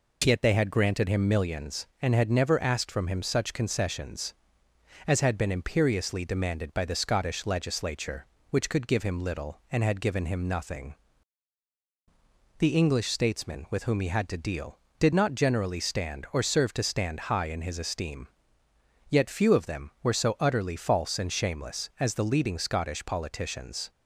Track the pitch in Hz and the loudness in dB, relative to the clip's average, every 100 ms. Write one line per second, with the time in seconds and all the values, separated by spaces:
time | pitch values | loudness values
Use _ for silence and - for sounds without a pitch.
0 | _ _ 135 117 117 107 104 113 101 98 | _ _ 4 6 6 4 4 4 2 4
1 | 95 101 98 104 90 78 73 - - _ | 2 4 4 4 2 -4 -6 -10 -12 _
2 | 131 120 113 123 135 160 131 123 - 110 | 2 4 4 4 4 2 2 -2 -2 -2
3 | 92 95 - 123 - - 110 - 92 - | -2 -2 0 -2 -2 -4 -2 0 -2 -4
4 | 69 - - _ _ _ _ _ _ - | -10 -8 -10 _ _ _ _ _ _ -12
5 | - 143 135 101 104 92 - 165 147 98 | 0 2 2 2 0 0 0 2 4 2
6 | - 95 90 95 92 80 78 98 87 87 | -2 -6 -2 0 0 -2 -4 -4 -2 -2
7 | - 104 92 - 107 90 - - 87 78 | 0 0 0 -4 -4 -4 -4 -6 -6 -6
8 | - 67 - _ _ 139 - 160 123 120 | -8 -10 -14 _ _ -2 0 -2 2 0
9 | 104 90 90 80 73 - _ 123 110 98 | 2 -2 -2 -4 -8 -10 _ 2 2 2
10 | 110 95 82 90 90 87 - 76 67 - | 0 0 -2 -2 0 -2 -4 -10 -10 -16
11 | _ _ _ _ _ _ _ _ _ _ | _ _ _ _ _ _ _ _ _ _
12 | _ _ _ _ _ _ 160 156 165 131 | _ _ _ _ _ _ 2 6 4 4
13 | - - 117 107 - 69 73 101 - 104 | 0 0 0 0 -8 -10 -4 -4 0 0
14 | 92 104 98 90 104 85 - - _ _ | 0 -2 -2 -4 -4 -6 -8 -14 _ _
15 | 160 175 208 131 139 120 95 87 - - | 4 4 0 2 2 2 0 -4 -4 -4
16 | 85 69 - 139 - 160 127 - - - | -4 -8 -4 -2 0 2 2 0 -2 -2
17 | 90 78 - 107 80 82 87 85 80 - | -2 -4 -2 -2 -2 -4 -6 -6 -6 -6
18 | 85 69 - _ _ _ _ _ _ _ | -6 -8 -14 _ _ _ _ _ _ _
19 | - 143 131 - 214 156 - 76 71 _ | 0 2 2 2 4 4 2 -10 -10 _
20 | 127 110 120 - 143 123 92 82 - 98 | -2 2 0 2 0 0 -2 -6 0 0
21 | 78 - 92 - 98 78 69 - - _ | 0 -4 -2 -2 -2 -2 -8 -10 -10 _
22 | 127 - 107 143 123 87 - 95 80 76 | -2 0 0 2 0 -4 -2 -2 -2 -6
23 | - 90 76 - 82 - 62 - - _ | -6 -6 -6 -8 -8 -8 -10 -10 -12 _